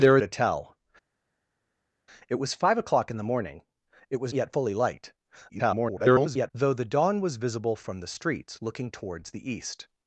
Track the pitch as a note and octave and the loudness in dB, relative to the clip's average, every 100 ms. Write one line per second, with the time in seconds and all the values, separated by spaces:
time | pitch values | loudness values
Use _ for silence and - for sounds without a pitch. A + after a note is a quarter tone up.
0 | C3+ C3+ G2+ - A#2 D#2 - _ _ _ | 10 8 4 0 0 0 -6 _ _ _
1 | _ _ _ _ _ _ _ _ _ _ | _ _ _ _ _ _ _ _ _ _
2 | _ - - B2 C3+ - F3+ A3+ - C3+ | _ -20 -6 -4 -4 0 2 2 2 0
3 | A2 A2+ G#2+ B2 F2+ C#2 _ _ _ _ | 0 -6 -2 -2 -4 -12 _ _ _ _
4 | _ C3 B2+ B2+ A#2+ C#3+ B2 G2 A#2+ C#2+ | _ -6 -2 -2 -2 -2 -2 0 0 -2
5 | - _ _ - - G2+ A2+ G#2 A#2 F#2+ | -18 _ _ -20 -16 -2 0 2 -2 2
6 | B2+ B2+ D3+ B2+ A#2 A#2 C#3 B2+ A2+ C#3+ | 6 6 4 -2 -4 0 0 0 0 2
7 | F3 G#3 F#3 A#2 B2 A2+ A2+ A2 - F#2+ | 2 0 -4 -4 -4 -2 -4 -4 -6 -10
8 | F2 - E3 A2+ - - A2+ - B2 - | -10 -6 -6 -6 -10 -10 -10 -8 -10 -8
9 | G2 E2+ D#2+ G#2 B2+ G#2 - - - _ | -10 -10 -12 -12 -8 -8 -10 -14 -20 _